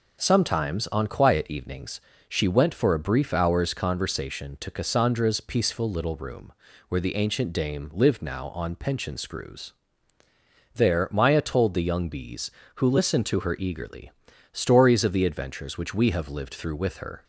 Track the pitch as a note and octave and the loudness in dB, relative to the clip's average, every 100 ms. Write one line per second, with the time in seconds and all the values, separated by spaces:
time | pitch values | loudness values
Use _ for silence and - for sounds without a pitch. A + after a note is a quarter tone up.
0 | _ _ - G3 F3 E2 D2 D#2 - G#2+ | _ _ 4 4 4 0 0 -4 -2 -2
1 | G#2+ - C3+ D#2+ - D2 C2 C2 A#1+ - | -2 4 4 4 -2 -8 -8 -12 -12 -14
2 | _ _ _ - G2 F#2+ E3 - G#2+ D#2+ | _ _ _ 0 2 4 2 2 2 2
3 | D#2 A#2+ D3 E2 F2 F2 F2 - F#2 F2+ | 2 0 2 2 4 2 0 -2 -2 0
4 | F#2 - C2+ - C#2+ C#2 - - - A#2+ | -2 -4 -6 -8 -10 -10 -10 -6 -2 2
5 | A#2+ A#2 A2+ G#2 - A#2+ - - A2+ F2 | 2 2 0 0 -4 -2 -2 -2 -4 -2
6 | D#2+ D#2 C2+ - G1+ _ _ - _ F2+ | -4 -6 -8 -12 -16 _ _ -20 _ -2
7 | F2 G#2 G#2 - G2 F2 D2+ D2 C#2+ D#2+ | 0 0 -2 0 -2 -2 -4 -6 -8 2
8 | C#3 B2 D2+ C2 D3 - E2+ E2 - C3+ | 2 2 -8 -8 -8 -6 -6 -4 -4 -4
9 | - C#2 - D2 G1+ - - _ _ _ | -6 -8 -10 -10 -12 -14 -18 _ _ _
10 | _ _ _ _ _ _ _ - G#2+ E2+ | _ _ _ _ _ _ _ 2 4 4
11 | F#2 G2+ B2+ D3+ - C3 A2+ F2+ E2+ F2 | 0 2 4 4 2 2 2 2 -2 -2
12 | E2+ D2 E2+ A#1 - _ - - B2+ D3 | -2 -6 -10 -12 -12 _ -20 0 2 2
13 | F#3 D3 A2 G2 F2 - F#2+ D#2 A1+ - | 2 0 0 -2 -2 -2 -4 -4 -10 -12
14 | - _ _ _ _ - - B2 B2+ A#2 | -18 _ _ _ _ -6 6 8 8 6
15 | G#2+ F#2+ F2+ D#2 C#2 - D2 - E2+ F#2+ | 4 2 0 -2 -8 -10 -10 -8 -4 0
16 | A#2 F2 C#2 C#2+ C2+ - E2 D2+ F#2 - | 2 2 -4 -8 -8 -8 -6 -4 -4 -6
17 | - - | -12 -12